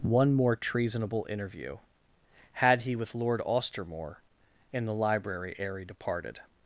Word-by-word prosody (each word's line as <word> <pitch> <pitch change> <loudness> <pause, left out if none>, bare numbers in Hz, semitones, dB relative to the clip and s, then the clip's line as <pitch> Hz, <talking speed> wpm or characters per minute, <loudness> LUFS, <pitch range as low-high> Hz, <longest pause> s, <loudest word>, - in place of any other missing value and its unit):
One 130 +5 +5
more 125 -3 +5
treasonable 115 -2 -1
interview 100 -2 -7 0.8
had 125 -1 +6
he 125 0 -2
with 115 -2 -5
Lord 120 0 0
Ostermore 90 -10 -2 0.6
in 125 -3 -2
the 110 - -2
library 100 -5 -1
ere 95 -1 -4
he 95 - -10
departed. - - -6
110 Hz, 135 wpm, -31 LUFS, 100-120 Hz, 0.8 s, had